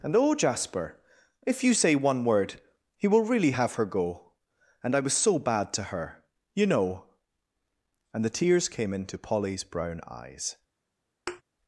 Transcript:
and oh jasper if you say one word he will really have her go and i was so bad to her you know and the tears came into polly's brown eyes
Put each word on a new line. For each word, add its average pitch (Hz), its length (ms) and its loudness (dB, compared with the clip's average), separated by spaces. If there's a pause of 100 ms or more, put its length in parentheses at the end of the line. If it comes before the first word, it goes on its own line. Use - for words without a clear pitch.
and 156 120 -2
oh 285 200 4
jasper 113 640 -2 (460)
if 254 180 -2
you 254 100 4
say 180 240 4
one 135 300 2
word 101 360 2 (360)
he 208 100 -2
will 214 180 4
really 208 280 2
have 123 240 0
her 113 100 0
go 87 480 -4 (500)
and 123 120 -2
i 139 60 2
was 135 140 -2
so 190 240 2
bad 110 360 0
to 104 100 -6
her 80 400 -10 (300)
you 202 120 2
know 95 400 0 (1040)
and 113 100 -4
the 110 140 -2
tears 175 320 2
came 104 240 -4
into 95 260 -6
polly's 101 460 -4
brown 85 420 -6
eyes 62 520 -12 (1120)